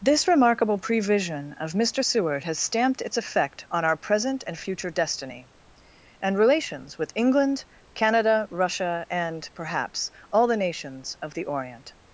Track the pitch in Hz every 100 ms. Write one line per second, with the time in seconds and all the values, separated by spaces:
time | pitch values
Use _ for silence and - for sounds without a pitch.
0 | 220 302 - 330 240 233 214 202 - 226
1 | 202 208 175 147 143 151 160 180 233 -
2 | 254 233 165 143 165 160 - 220 262 254
3 | 214 240 - 196 143 - - 170 165 160
4 | - 208 240 269 - 165 - 190 185 165
5 | 160 - 131 123 127 _ - - - -
6 | - - 196 196 220 311 - 139 143 -
7 | 156 214 247 269 277 277 - - _ -
8 | 220 226 220 220 214 175 180 - 180 170
9 | - 175 170 165 - - 160 165 123 -
10 | - - - 214 233 220 185 160 143 131
11 | 131 - 156 165 - 143 127 117 - -
12 | -